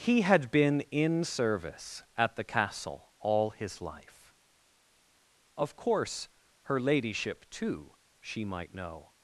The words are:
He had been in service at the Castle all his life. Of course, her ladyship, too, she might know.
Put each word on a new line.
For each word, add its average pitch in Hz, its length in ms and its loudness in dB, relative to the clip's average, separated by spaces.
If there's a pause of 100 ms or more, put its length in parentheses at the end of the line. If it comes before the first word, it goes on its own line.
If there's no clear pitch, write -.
He 240 200 4
had 175 280 6
been 143 400 6
in 160 340 2
service 104 760 -4 (160)
at 117 180 2
the 113 80 -6
Castle - 760 -4
all 107 320 2
his - 300 -8
life. 78 520 -14 (1200)
Of 151 200 -4
course, - 520 -2 (360)
her 135 180 0
ladyship, 117 720 -2
too, 82 460 -6 (240)
she 110 240 -6
might 90 280 -8
know. 82 380 -10 (120)